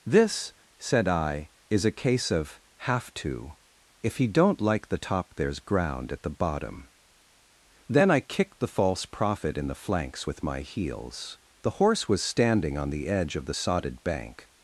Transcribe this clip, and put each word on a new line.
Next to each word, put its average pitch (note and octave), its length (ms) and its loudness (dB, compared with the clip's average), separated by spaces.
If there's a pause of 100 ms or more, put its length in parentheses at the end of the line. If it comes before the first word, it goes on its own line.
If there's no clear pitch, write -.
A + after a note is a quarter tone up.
"This," G3+ 480 4 (260)
said A#2 280 2
I, D2+ 440 0 (180)
"is G#2+ 160 2
a G#2+ 60 4
case B2 400 0
of D#2+ 280 -2 (180)
'have - 360 -4
to.' C2 380 -6 (500)
If A2+ 160 -2
he C3 80 4
don't E3 340 4
like G#2+ 300 0
the F#2 80 0
top, - 400 -4
there's C#2+ 240 -2
ground C#2+ 540 -2
at - 100 -10
the - 60 -2
bottom." D2 600 -4 (1000)
Then F3+ 200 6
I C#3 120 6
kicked - 380 -2
the A#2+ 80 0
false F#2+ 380 0
prophet G2+ 520 -2
in C#2+ 100 -4
the C#2 80 -4
flanks D#2 500 -4
with - 180 -4
my C2+ 180 -4
heels. B1+ 760 -8 (240)
The - 180 -2
horse G#3 280 2
was F#2+ 140 2
standing G#2 540 2
on C#2+ 140 -2
the D2+ 180 -4
edge F2+ 280 0
of C2+ 100 -6
the C#2+ 80 -4
sodded C#2+ 500 -2
bank. B1+ 460 -6 (140)